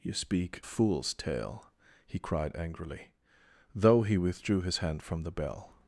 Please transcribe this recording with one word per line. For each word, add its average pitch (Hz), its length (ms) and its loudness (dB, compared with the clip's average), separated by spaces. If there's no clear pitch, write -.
"You - 120 -6
speak - 480 -2
fool's 95 520 0
tale!" - 580 -6
he - 140 -6
cried 78 360 -2
angrily, 82 580 -8
though 110 280 8
he 104 140 4
withdrew 90 440 2
his 90 160 -2
hand 80 260 -2
from 82 180 -4
the 80 100 -6
bell. 67 420 -6